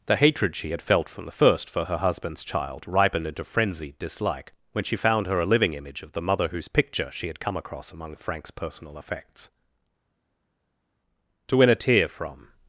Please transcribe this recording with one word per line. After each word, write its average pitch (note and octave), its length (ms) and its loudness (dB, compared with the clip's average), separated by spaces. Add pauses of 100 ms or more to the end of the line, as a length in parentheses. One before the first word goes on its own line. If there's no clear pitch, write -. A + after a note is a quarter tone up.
The A2 80 4
hatred A2 400 2
she - 160 -6
had E2 100 -4
felt F2 280 2
from - 160 -12
the D2+ 60 -12
first G#2+ 380 4
for - 160 -2
her F2+ 120 -4
husband's E2+ 460 -2
child C#2 440 -6
ripened F2+ 400 2
into D#2 160 -8
frenzied D#2+ 560 -4
dislike E2 540 -6 (180)
when G#2+ 120 -4
she - 120 -2
found A2 320 0
her F#2 120 0
a E2+ 60 0
living G2+ 280 2
image C#2+ 280 -10
of D#2 120 -18
the E2+ 80 -6
mother F#2 260 0
whose E2 200 -8
picture - 440 -2
she - 160 -8
had D#2+ 120 -10
come G2 180 -6
across C#2+ 340 -10
among D#2+ 240 -12
Frank's D#2+ 360 -10
personal D#2 460 -10
effects. - 540 -12 (2000)
To B2+ 100 4
win B2+ 120 10
a A2+ 60 8
tear G#2 320 4
from C#2 420 -10 (180)